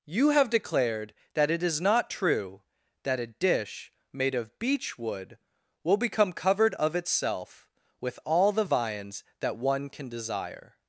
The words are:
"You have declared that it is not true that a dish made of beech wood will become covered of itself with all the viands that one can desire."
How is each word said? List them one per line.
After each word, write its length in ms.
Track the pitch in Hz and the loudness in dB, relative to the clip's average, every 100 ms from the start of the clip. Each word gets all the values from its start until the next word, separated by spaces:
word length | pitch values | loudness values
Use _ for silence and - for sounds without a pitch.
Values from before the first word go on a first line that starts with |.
"You 240 | - 185 294 | -4 2 4
have 200 | 294 254 | 4 4
declared 640 | 226 - 151 123 110 107 _ _ | 0 2 0 2 -2 -8 _ _
that 160 | - 147 | 0 2
it 120 | 165 | 2
is 180 | 175 151 | 0 0
not 300 | 185 233 226 | 2 2 0
true 520 | - 185 123 95 98 _ _ _ _ | -2 0 0 -2 -12 _ _ _ _
that 160 | 135 127 | -4 -2
a 60 | 117 | -4
dish 680 | - 185 135 104 - - _ _ | 0 2 2 -2 -12 -16 _ _
made 220 | 135 131 | -2 0
of 240 | 127 113 _ | 0 -4 _
beech 400 | 247 277 - - | -2 -2 -4 -6
wood 400 | 117 98 95 - _ _ _ _ | -6 -4 -10 -16 _ _ _ _
will 120 | 160 196 | 0 2
become 360 | 226 - 196 | 2 2 0
covered 420 | - 185 190 220 - | 2 0 4 2 2
of 200 | 156 170 | 0 0
itself 760 | 170 - 123 95 90 - _ _ _ _ | -2 -2 -2 -4 -8 -16 _ _ _ _
with 200 | 127 - | -6 -6
all 280 | 139 165 202 | 0 4 4
the 120 | 208 | 2
viands 600 | 190 135 113 104 101 - _ _ | 2 2 0 -4 -8 -14 _ _
that 180 | 127 107 | -4 -2
one 320 | 131 135 139 | 0 0 -4
can 200 | - 131 | -10 -10
desire." 680 | 117 110 101 90 - - _ | -8 -4 -4 -4 -10 -18 _